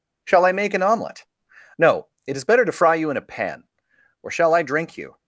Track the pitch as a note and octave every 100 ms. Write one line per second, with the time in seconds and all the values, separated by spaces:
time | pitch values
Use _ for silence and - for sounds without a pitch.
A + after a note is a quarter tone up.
0 | _ _ - F#3 F3+ F#3 G#3 G3 F#3+ A3+
1 | F2+ - _ _ _ - - - D#3+ F#2
2 | - _ - C#3 C3 A#3+ G#3 - E3 E3
3 | D#3 B2 - - F#2+ - _ _ _ _
4 | _ _ - - E3 E3+ D3+ D3 E3 -
5 | C#2 _